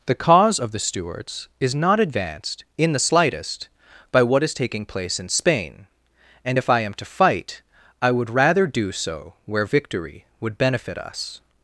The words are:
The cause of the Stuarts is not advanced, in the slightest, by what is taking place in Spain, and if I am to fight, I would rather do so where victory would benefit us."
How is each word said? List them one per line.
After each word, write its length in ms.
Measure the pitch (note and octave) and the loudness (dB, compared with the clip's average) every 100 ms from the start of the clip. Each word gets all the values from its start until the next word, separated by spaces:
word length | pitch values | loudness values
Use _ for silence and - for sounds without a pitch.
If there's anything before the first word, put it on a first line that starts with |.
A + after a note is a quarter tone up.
| - | -2
The 80 | |
cause 420 | B2 - F3 A3 G3+ | -2 6 6 6 0
of 160 | A#2 | -4
the 80 | A2 | -4
Stuarts 680 | - G2 E2+ F2 - - - _ | -6 -6 -8 -10 -12 -14 -16 _
is 160 | C3 C#3+ | -2 0
not 240 | F3 G#3+ | 2 2
advanced, 640 | G3 A2+ F2 D2+ - - - - | 2 -2 -4 -8 -10 -12 -12 -2
in 160 | E3 | 0
the 60 | C3+ | 0
slightest, 680 | - E3 D#3 D2+ - - - _ _ - _ | 2 4 4 -2 -10 -12 -16 _ _ -20 _
by 120 | C3 | 2
what 200 | B2 C3+ | 4 2
is 100 | D3+ | 0
taking 320 | - B2 G#2+ G#2 | -2 -4 -4 -8
place 340 | G2 F2+ - | -8 -6 -6
in 80 | F#2 | -4
Spain, 600 | - - C#3+ D#2+ G1+ G2+ _ _ _ _ _ | 0 2 0 -4 -14 -20 _ _ _ _ _
and 140 | B2+ | -2
if 140 | C3 C3 | 0 2
I 120 | A#2+ | 0
am 120 | G#2+ | 0
to 100 | G2 | -8
fight, 580 | - - F#3 G2+ - - _ _ _ _ | -16 2 2 2 -6 -18 _ _ _ _
I 100 | B2+ | 0
would 180 | B2 A#2 | 0 0
rather 380 | A#2+ C#3+ F3 F#3 | 2 4 4 0
do 240 | B2 G2 | 0 -4
so 440 | - - D#2 E2+ _ | -4 -8 -8 -12 _
where 200 | - G#2+ | -4 -2
victory 640 | G#2 C#3+ - G2+ D#2 E2 _ _ | 0 0 0 -8 -8 -14 _ _
would 180 | A2+ G#2 | -8 -2
benefit 400 | C3 B2+ - - | 0 0 -6 -10
us." 420 | G1+ - - - _ _ | -12 -12 -12 -16 _ _